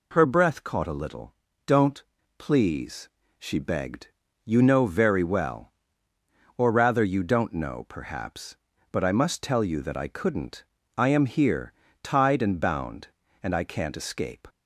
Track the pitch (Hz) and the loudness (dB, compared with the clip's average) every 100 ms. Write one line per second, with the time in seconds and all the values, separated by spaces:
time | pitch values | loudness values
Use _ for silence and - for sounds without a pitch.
0 | _ 165 151 170 175 - - 104 82 73 | _ 4 4 4 2 0 -6 -4 -4 -6
1 | 73 60 57 _ _ _ - 143 143 139 | -8 -10 -16 _ _ _ 2 4 4 0
2 | _ _ _ _ - 143 98 73 60 - | _ _ _ _ 2 4 4 0 -6 -14
3 | - _ _ _ - 80 69 80 65 62 | -18 _ _ _ -6 -4 -2 -4 -4 -12
4 | - _ _ _ - 117 127 135 120 85 | -18 _ _ _ 0 4 6 4 2 2
5 | 110 95 87 95 71 57 - _ _ _ | 2 2 0 0 -2 -8 -18 _ _ _
6 | _ _ _ _ _ - 120 113 120 117 | _ _ _ _ _ -2 2 4 4 4
7 | 104 95 90 120 113 82 73 60 58 - | 2 0 0 0 0 -4 -4 -6 -12 -14
8 | - 69 57 - - - _ _ _ 104 | -10 -10 -10 -14 -18 -20 _ _ _ -2
9 | 92 104 165 - - 123 104 78 71 65 | 2 2 0 -2 -2 -2 0 -2 -4 -6
10 | 73 - 190 131 62 - _ _ _ - | -8 -4 -4 -4 -8 -14 _ _ _ 0
11 | 127 147 135 - 135 73 60 _ _ _ | 2 4 2 2 2 0 -6 _ _ _
12 | - 139 135 139 107 87 90 73 62 57 | -2 2 2 2 0 0 0 -2 -6 -12
13 | - _ _ _ 95 87 87 - 78 - | -18 _ _ _ -4 -2 -4 -6 -6 -6
14 | - - 62 - - _ | -10 -8 -8 -10 -20 _